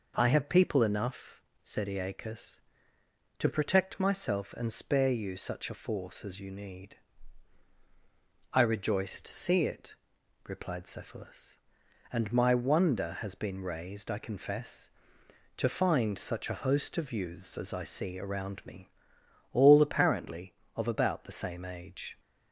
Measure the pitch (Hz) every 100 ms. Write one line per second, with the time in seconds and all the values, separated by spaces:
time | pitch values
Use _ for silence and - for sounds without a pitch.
0 | _ - 123 147 143 180 180 139 110 104
1 | 120 - - - _ _ - - 101 98
2 | 95 95 110 113 - - _ _ _ _
3 | _ _ _ _ 139 - 147 190 - -
4 | 190 190 - 101 101 - 117 - - 139
5 | 135 120 101 92 - 110 - 110 - 104
6 | 90 - 104 92 98 98 101 92 98 -
7 | _ - - - - - _ _ - -
8 | - _ _ _ _ 131 117 110 - 98
9 | 98 - - - - 185 117 - - -
10 | _ _ _ _ - 98 - 90 - -
11 | - 101 98 - - - _ _ _ _
12 | - 120 104 120 123 123 123 156 180 104
13 | 85 87 104 - 104 92 92 82 90 101
14 | - 104 - 101 - 101 120 - - _
15 | _ - - _ _ - 127 - 185 147
16 | 110 101 - 113 - 101 131 143 - -
17 | 151 110 87 90 92 - - 95 85 -
18 | 101 92 98 98 95 98 95 92 92 _
19 | _ _ _ _ _ - 139 147 147 -
20 | 175 101 - 82 92 _ _ - 113 110
21 | 117 85 - - 92 87 90 90 87 -
22 | - - _ _ _